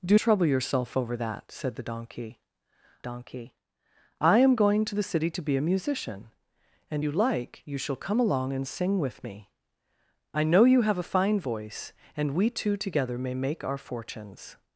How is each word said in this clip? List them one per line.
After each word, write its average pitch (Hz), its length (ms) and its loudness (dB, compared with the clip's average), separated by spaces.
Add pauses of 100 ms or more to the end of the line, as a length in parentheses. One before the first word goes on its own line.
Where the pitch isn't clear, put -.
"Do 185 140 4
trouble 202 300 4
yourself 131 500 0
over 120 180 -2
that," 113 340 -6
said 120 280 -6
the 120 100 -8
donkey 117 540 -10 (640)
donkey. 123 520 -10 (640)
"I 180 200 6
am 262 160 6
going 208 300 2
to 202 100 -6
the 202 80 -2
city 165 260 -2
to 160 120 -6
be 143 140 0
a 135 60 0
musician, 160 720 -4 (580)
and 147 160 -2
you 147 100 -2
like 170 540 -2
you 139 140 -6
shall - 160 -4
come 214 240 -2
along 139 340 0
and 135 140 -2
sing 190 320 0
with 135 240 -4
me. 104 280 -12 (840)
I 156 80 2
know 170 200 6
you 254 180 6
have 208 180 2
a - 140 -8
fine 196 260 2
voice, 110 540 -6 (220)
and 147 200 -2
we 214 160 2
two 202 260 -2
together 135 400 -2
may 127 160 -4
make 135 300 -2
our 139 140 -2
fortunes." - 800 -10 (180)